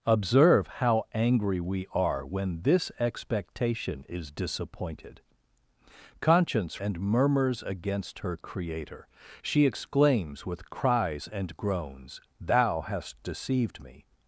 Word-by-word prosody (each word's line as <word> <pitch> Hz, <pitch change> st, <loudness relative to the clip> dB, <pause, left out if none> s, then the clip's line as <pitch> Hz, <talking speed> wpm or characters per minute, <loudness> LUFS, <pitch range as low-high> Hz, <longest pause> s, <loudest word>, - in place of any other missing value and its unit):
Observe 115 Hz, -, +6 dB
how 120 Hz, -4 st, +1 dB
angry 110 Hz, -4 st, +2 dB
we 95 Hz, +2 st, -3 dB
are 70 Hz, 0 st, 0 dB
when 90 Hz, 0 st, -4 dB
this 175 Hz, -, +3 dB
expectation 115 Hz, -, -3 dB
is 85 Hz, -5 st, -7 dB
disappointed. 80 Hz, +2 st, -7 dB, 1.0 s
Conscience 155 Hz, -, +3 dB
and 100 Hz, -3 st, -4 dB
murmurs 130 Hz, +4 st, +2 dB
against 100 Hz, +1 st, -5 dB
her 90 Hz, -3 st, -4 dB
Creator; 80 Hz, -4 st, -8 dB, 0.3 s
she 150 Hz, -1 st, +4 dB
exclaims 130 Hz, -, +2 dB
with 90 Hz, -1 st, -8 dB
cries 115 Hz, -, 0 dB
and 95 Hz, -5 st, -6 dB
groans, 75 Hz, -10 st, -5 dB, 0.2 s
"Thou -, -, +2 dB
hast -, -, -6 dB
deceived 125 Hz, -, -2 dB
me." 65 Hz, -1 st, -19 dB
100 Hz, 110 wpm, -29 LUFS, 85-120 Hz, 1.0 s, Observe